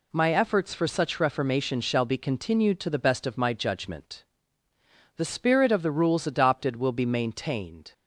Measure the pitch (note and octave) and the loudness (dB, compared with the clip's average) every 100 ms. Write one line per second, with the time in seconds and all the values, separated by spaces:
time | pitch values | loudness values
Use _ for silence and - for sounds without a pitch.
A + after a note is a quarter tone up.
0 | _ D#3+ D#3+ E3 A3 G3+ F3+ - E3 - | _ 0 2 2 2 0 -2 -4 -4 0
1 | E3+ - D3+ - C3+ C3+ - B2+ - C3+ | -4 0 -2 0 0 0 0 -4 0 0
2 | A#2+ C3 - C3 - A3+ G#3+ F#3+ E3+ D3 | 0 -2 -2 -4 0 2 2 0 -2 0
3 | C3+ B2+ C3+ B2 A#2+ A#2 A#2 F#2+ - D#2+ | 0 0 -4 -2 -2 -2 -4 -4 -8 -12
4 | _ - _ _ _ _ _ _ _ _ | _ -20 _ _ _ _ _ _ _ _
5 | _ - D#3+ - B3 C4 C4 G#3 D#3+ C#3+ | _ -6 -6 0 2 4 4 4 2 2
6 | E3 E3 D#3 C3+ C3 B2+ C#3 A#2 C3 B2 | 2 2 0 2 4 4 -2 0 -2 0
7 | B2 A#2+ A#2 - - A#2+ F2 D#2+ - _ | 0 0 -2 -4 -6 -4 -6 -14 -20 _